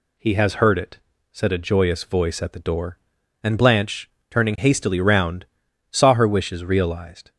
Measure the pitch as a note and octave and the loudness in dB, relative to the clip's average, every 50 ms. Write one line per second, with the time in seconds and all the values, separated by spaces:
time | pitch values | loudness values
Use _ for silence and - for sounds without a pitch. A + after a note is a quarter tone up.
0 | _ _ _ _ _ - G2+ G#2 G#2+ G2 - - A2+ G#2+ G2 F2 F2+ _ - _ | _ _ _ _ _ -2 0 2 0 0 0 2 2 2 2 0 -6 _ -16 _
1 | _ _ _ _ _ _ _ - - F#2+ F#2 F2 E2+ - G#2 F#2+ F#2+ F2 E2+ - | _ _ _ _ _ _ _ -4 -4 -2 -2 -4 -4 0 0 2 2 0 -2 -4
2 | - _ F#2+ F2+ E2+ E2+ - - F2 F2+ - F2 - F#2 E2+ E2+ F2 F2+ E2+ _ | -8 _ -2 -2 -2 -2 -4 -6 -10 -10 -10 -8 -6 -6 -6 -6 -6 -10 -12 _
3 | _ _ _ _ _ _ _ _ - A2 A2 G#2+ B2 B2+ A#2 G#2 G2+ G#2 - - | _ _ _ _ _ _ _ _ -4 -4 0 4 4 4 4 4 0 -4 -8 -14
4 | - _ _ _ _ _ - A#2 A2+ A2 G#2 F#2+ - C#3 C#3 - - G#2 F#2 F2+ | -14 _ _ _ _ _ -2 -2 0 0 -2 0 0 0 0 0 -2 -4 -2 0
5 | F2+ G2+ G#2 G2 F2+ E2 F2 F2+ - _ _ _ _ _ _ _ _ _ - - | 2 2 2 2 0 -2 -6 -10 -14 _ _ _ _ _ _ _ _ _ 0 4
6 | C#3+ C3+ B2 A#2 A#2 G#2+ G#2 G2 - - F#2 E2+ F2 F2+ F#2+ F#2+ F2+ E2+ E2 E2+ | 4 4 6 4 2 2 2 0 -2 -4 -8 -10 -4 0 0 2 2 0 -4 -8
7 | E2 E2+ F2+ - - - _ | -12 -18 -20 -20 -20 -20 _